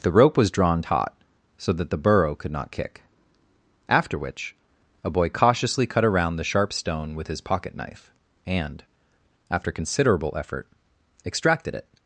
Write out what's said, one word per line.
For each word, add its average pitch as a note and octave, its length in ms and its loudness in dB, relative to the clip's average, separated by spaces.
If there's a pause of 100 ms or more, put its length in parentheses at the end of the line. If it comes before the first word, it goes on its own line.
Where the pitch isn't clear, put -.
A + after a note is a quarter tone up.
The F2+ 100 2
rope B2+ 240 8
was A2+ 140 4
drawn E2+ 320 2
taut C#2 340 -2 (440)
so - 160 -2
that E2 160 -4
the F2 80 -2
burro E2 360 4
could - 180 -8
not C#2+ 200 -8
kick, - 320 -10 (840)
after C#3 280 0
which - 380 -10 (480)
a F#2 60 -2
boy E2+ 180 2
cautiously B2 580 2
cut A2+ 200 0
around E2+ 320 2
the D#2+ 60 -6
sharp - 300 0
stone D#2 440 -6
with D#2 100 -8
his D#2 140 -6
pocket - 340 -6
knife, - 380 -16 (340)
and, D#2+ 380 -4 (680)
after F2 220 -2
considerable E2+ 640 0
effort, C#2 320 -8 (580)
extracted - 480 -2
it. - 140 -10 (180)